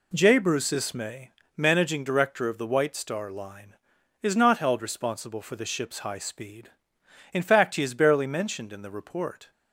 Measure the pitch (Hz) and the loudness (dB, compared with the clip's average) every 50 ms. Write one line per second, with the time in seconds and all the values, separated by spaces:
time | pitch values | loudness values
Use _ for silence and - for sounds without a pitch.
0 | _ _ - 147 175 202 247 262 190 180 156 143 - - 143 139 - - - 123 | _ _ 0 6 6 6 6 6 4 2 2 2 0 -2 -2 -2 -4 -6 -8 -8
1 | 110 107 117 131 131 _ _ _ _ _ _ - 151 156 165 175 175 147 160 147 | -10 -10 -12 -14 -20 _ _ _ _ _ _ 0 2 4 4 4 2 0 -2 -4
2 | 135 135 131 139 135 135 _ - 127 117 110 110 120 113 123 135 143 151 - - | -4 0 2 2 2 2 _ -4 -4 -4 -4 -4 -4 0 0 0 0 0 -6 -10
3 | - - 117 107 104 101 95 101 98 98 98 101 104 104 - _ _ _ _ _ | -8 -8 -8 -8 -8 -8 -10 -10 -12 -12 -14 -20 -20 -20 -20 _ _ _ _ _
4 | _ _ _ _ - 208 185 226 240 240 226 - 160 131 123 117 110 107 - - | _ _ _ _ -4 0 2 4 6 6 4 4 2 2 2 0 -2 -8 -6 -4
5 | - 117 110 - - 120 110 107 - - 123 107 113 - - - 123 113 - - | -4 -4 -4 -6 -10 -10 -10 -10 -10 -10 -10 -8 -6 -6 -6 -6 -6 -8 -8 -8
6 | - 110 101 98 - - - - 113 101 104 113 - - _ _ _ _ _ _ | -8 -8 -8 -6 -10 -12 -10 -12 -16 -16 -16 -20 -20 -20 _ _ _ _ _ _
7 | _ _ - - - - - 185 175 - 220 214 185 - - - 143 131 123 120 | _ _ -20 -20 -20 -6 -6 -6 2 4 6 6 6 2 0 -2 -2 -4 2 4
8 | 156 151 151 139 139 131 139 160 202 214 - - 117 104 104 101 101 101 98 104 | 6 6 6 4 2 -2 -4 -4 -4 -4 -6 -10 -10 -12 -14 -14 -14 -12 -12 -12
9 | - - - 170 180 - - _ - _ _ _ _ _ | -12 -10 -8 -8 -8 -8 -10 _ -20 _ _ _ _ _